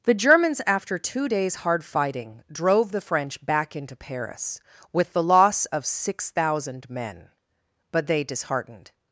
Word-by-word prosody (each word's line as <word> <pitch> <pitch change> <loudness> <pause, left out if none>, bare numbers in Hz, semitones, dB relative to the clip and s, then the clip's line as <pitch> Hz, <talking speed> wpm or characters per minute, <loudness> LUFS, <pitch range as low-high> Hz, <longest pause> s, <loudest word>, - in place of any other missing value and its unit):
The 240 0 +4
Germans, 300 +5 +6
after 195 -1 0
two 255 - -3
days' 190 -6 -1
hard 170 -2 -1
fighting, 120 -7 -4
drove 190 +8 +2
the 205 -2 -3
French 140 -6 -3
back 150 +1 -1
into 140 -4 -11
Paris, 125 -4 -7 0.4
with 175 +1 +1
the 175 -1 +1
loss 185 +3 +6
of 155 -3 -5
six 200 +9 -3
thousand 150 -5 -3
men; 125 -4 -10 0.6
but 165 -2 -1
they 160 -3 +1
disheartened. 125 -5 -6
160 Hz, 150 wpm, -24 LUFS, 135-195 Hz, 0.6 s, Germans